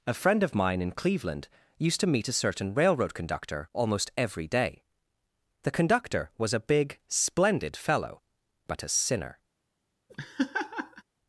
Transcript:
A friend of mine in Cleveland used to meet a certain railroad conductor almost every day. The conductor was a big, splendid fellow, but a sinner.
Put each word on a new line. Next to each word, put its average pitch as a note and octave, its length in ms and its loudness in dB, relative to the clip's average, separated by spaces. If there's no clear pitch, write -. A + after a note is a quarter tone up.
A A#2+ 80 0
friend G#3 260 2
of F3 140 0
mine F#2 260 2
in F2+ 120 -2
Cleveland F#2 540 -2
used D#3+ 220 0
to G3 80 2
meet C3 200 2
a B2 60 -2
certain G2 400 0
railroad C3+ 400 2
conductor D#2+ 580 -6
almost G#2+ 440 0
every G2+ 320 -2
day. - 360 0
The C#3+ 80 0
conductor E3+ 680 0
was A2+ 160 0
a A2+ 60 0
big, D3 480 0
splendid - 680 0
fellow, - 460 -2
but D#2 160 -6
a - 40 -8
sinner. - 520 -2